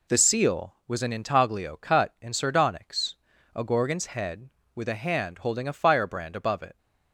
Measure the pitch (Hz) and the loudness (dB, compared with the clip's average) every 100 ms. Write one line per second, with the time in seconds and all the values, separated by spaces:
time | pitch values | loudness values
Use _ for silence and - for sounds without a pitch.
0 | _ 120 - 220 160 87 90 _ - 117 | _ 4 4 4 2 2 -8 _ -6 -4
1 | 120 113 110 139 123 104 82 78 - 156 | -2 -4 2 4 4 0 -6 -10 2 2
2 | 107 _ 117 120 139 156 143 85 - - | 2 _ -8 -4 0 2 2 -2 -8 -4
3 | - - _ _ _ - 117 120 127 170 | -4 -6 _ _ _ -8 0 0 0 -4
4 | - 123 95 90 131 _ _ - 117 110 | -6 -6 -6 -8 -16 _ _ -8 -6 -4
5 | 151 160 92 87 120 117 131 139 170 143 | -2 -2 -4 -4 -4 -2 -6 2 4 4
6 | 101 92 80 95 110 98 - - _ _ | 2 -4 -8 -4 -2 -2 -6 -18 _ _
7 | _ | _